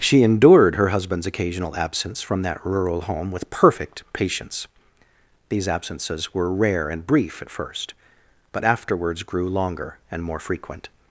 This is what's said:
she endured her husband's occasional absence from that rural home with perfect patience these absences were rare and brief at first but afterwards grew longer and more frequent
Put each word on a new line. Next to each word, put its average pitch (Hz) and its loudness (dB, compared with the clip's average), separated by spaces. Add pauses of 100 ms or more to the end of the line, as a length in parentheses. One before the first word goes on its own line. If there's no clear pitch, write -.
she 135 6
endured 113 8
her 101 2
husband's 92 -2
occasional 87 -6
absence - -6
from 95 -4
that 87 -6
rural 90 -2
home 87 -6
with 90 -8
perfect - 0 (120)
patience - -4 (840)
these 101 -2
absences 82 -6
were 90 0
rare 95 0
and 82 -8
brief 113 0
at - -14
first - -10 (580)
but - -6
afterwards 90 0
grew 90 -4
longer 92 -4 (100)
and 85 -8
more 82 -6
frequent - -8 (200)